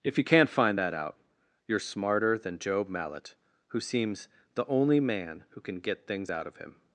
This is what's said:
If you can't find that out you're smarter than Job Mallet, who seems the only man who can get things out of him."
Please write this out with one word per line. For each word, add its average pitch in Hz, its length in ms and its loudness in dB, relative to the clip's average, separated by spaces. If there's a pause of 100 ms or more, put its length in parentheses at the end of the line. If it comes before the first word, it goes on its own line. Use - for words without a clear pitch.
If 139 140 0
you 139 60 2
can't 156 280 6
find 107 300 4
that 90 160 0
out 78 220 -6 (520)
you're 107 120 0
smarter 104 580 0
than 87 220 -8
Job 98 280 -2
Mallet, 78 480 -8 (320)
who 117 120 -4
seems 110 480 -4 (280)
the 120 120 -2
only 143 320 4
man 95 500 -4
who - 100 -16
can 92 200 -8
get 95 280 -6
things 98 240 -6
out 80 160 -6
of 78 120 -14
him." 78 180 -16 (180)